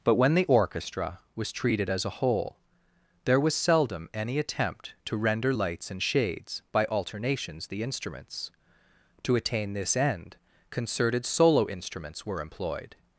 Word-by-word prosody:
But 115 - +6
when 130 +5 +6
the 180 +2 +5
orchestra 105 - +1 0.2
was 110 -2 -3
treated 110 -6 0
as 95 -1 0
a - - -5
whole - - 0 0.7
there 130 +1 +6
was 155 +2 +3
seldom 145 - +3
any 120 +7 -2
attempt 150 - -3
to - - -3
render 110 +4 +2
lights 95 -9 -2
and 95 -1 -7
shades - - 0
by - - +4
alternations 105 - -3
the 105 +3 -5
instruments; 130 +1 -6 0.7
to 125 - +3
attain 110 -3 -1
this 100 -2 +2
end, 130 -8 -1 0.3
concerted 120 +1 0
solo 165 -2 +6
instruments 85 -3 -8
were 95 -6 -4
employed. 75 +1 -7
110 Hz, 145 wpm, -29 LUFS, 95-130 Hz, 0.7 s, But